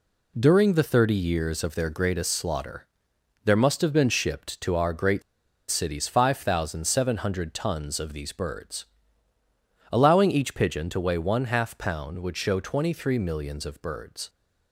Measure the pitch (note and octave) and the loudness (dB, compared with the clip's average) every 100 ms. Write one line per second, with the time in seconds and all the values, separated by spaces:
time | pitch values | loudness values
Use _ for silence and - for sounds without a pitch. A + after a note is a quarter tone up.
0 | _ _ _ - B2+ F#3 G#3 E3 - B2 | _ _ _ 2 4 6 4 2 2 4
1 | A2+ G#2 E2+ E2+ D#2+ D#2+ F2 E2+ D#2+ D#2 | 4 2 2 0 0 -2 -4 -2 -4 0
2 | F2+ F2 D#2+ - E2+ C#2+ B1+ - _ _ | 0 0 -2 -4 -2 -4 -6 -14 _ _
3 | _ _ _ _ G#2+ G#2 C3+ - E3+ D3 | _ _ _ _ 2 4 4 2 2 4
4 | B2+ - E2+ C#2 - - - E2+ E2+ E2 | 4 2 -2 -4 -10 -6 -2 0 0 0
5 | G2 G2+ _ _ _ _ - - E2+ D2 | 2 0 _ _ _ _ -6 -4 -2 -4
6 | - B2 B2+ C#3 - F2 D#2+ E2 D#2+ - | 0 2 2 2 0 0 -2 -4 -2 0
7 | B2+ G#2+ G#2 F2+ E2 - A2 D#2+ D2 D2 | 0 -2 -2 -4 -6 -4 -4 -4 -6 -8
8 | D#2 D2+ C#2+ - F2 - - - - _ | -8 -8 -10 -8 -8 -8 -12 -14 -14 _
9 | _ _ _ _ _ _ _ _ _ A2+ | _ _ _ _ _ _ _ _ _ 4
10 | C#3+ F3+ G3+ C#3+ C3 - G2 D#2 E2+ F#2+ | 6 6 4 2 -2 0 0 0 -4 -2
11 | F2+ F2 E2+ A2+ B2+ A#2+ A#2 - G#2 - | -2 0 0 -2 0 -2 -2 -6 -6 -4
12 | C#2+ F2+ F2+ E2+ - F#2+ - C#3+ E3 D#3+ | -8 -6 -6 -4 -2 -2 -2 -2 -2 -2
13 | C3+ B2+ F2+ D#2 D2 D2 D2 D2 E2+ B1+ | -2 0 0 -4 -6 -8 -10 -10 -10 -10
14 | - - - _ _ _ _ | -12 -14 -14 _ _ _ _